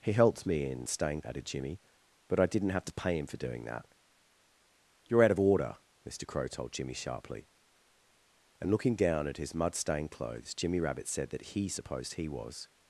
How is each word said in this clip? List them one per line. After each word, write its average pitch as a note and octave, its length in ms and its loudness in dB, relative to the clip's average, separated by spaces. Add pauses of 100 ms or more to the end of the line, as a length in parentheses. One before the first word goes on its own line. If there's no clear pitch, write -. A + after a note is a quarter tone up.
"He G#2+ 120 0
helped A#2 320 6
me D#2 200 2
in, B1+ 220 -4
stained," D2+ 360 -2
added B1 200 -8
Jimmy. C#2 360 -6 (480)
"But F2+ 100 4
I F#2 80 8
didn't F#2+ 280 2
have F#2 100 -2
to - 160 -10
pay E2+ 180 0
him C#2+ 80 -4
for - 100 -10
doing A#1 280 -6
that." A#1 280 -10 (1160)
"You're A#2 160 8
out G#2 80 6
of F#2 80 4
order!" F2+ 360 4 (280)
Mister - 200 -10
Crow C2 220 -4
told - 260 -8
Jimmy C2 200 -6
sharply. A1+ 560 -10 (1120)
And F2 100 -2
looking A2+ 240 2
down E2 320 2
at C#2+ 100 -6
his D2+ 180 -6
mud E2 200 0
stained D2+ 360 -2
clothes, A#1 440 -10
Jimmy F2+ 240 0
Rabbit D2 300 -2
said C2+ 220 -4
that - 260 -8
he G2+ 100 -2
supposed - 480 -8
he D#2+ 140 -4
was. A#1+ 400 -10 (200)